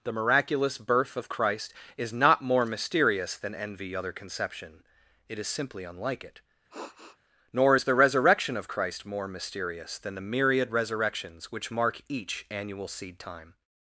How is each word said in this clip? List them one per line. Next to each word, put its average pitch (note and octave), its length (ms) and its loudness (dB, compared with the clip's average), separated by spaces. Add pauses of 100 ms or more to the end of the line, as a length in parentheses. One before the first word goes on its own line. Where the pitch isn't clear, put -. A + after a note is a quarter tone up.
The A#2 100 -6
miraculous C3+ 640 2
birth B2 360 2
of B2 140 -6
Christ G#2+ 440 0 (220)
is A#2 160 -4
not C#3 300 6
more B2+ 240 4
mysterious A2 720 2
than G#2 160 -8
envy F#2+ 420 -8
other F#2 160 -4
conception F2+ 720 -8 (460)
it G#2+ 100 -8
is G#2 80 -4
simply B2 380 -4
unlike F#2 400 -6
it; - 160 -20 (1120)
nor C3+ 240 6
is C3 120 4
the C3 100 4
resurrection C3+ 640 4
of G2 100 -6
Christ F2+ 380 -4
more G2+ 240 -6
mysterious F2 680 -8
than G2 180 -8
the F#2+ 120 -8
myriad C3 420 2
resurrections A2 800 -2
which A2 220 -8
mark A#2 380 -2
each - 400 -8
annual G2+ 400 -6
seed F#2 300 -10
time. E2+ 360 -14 (280)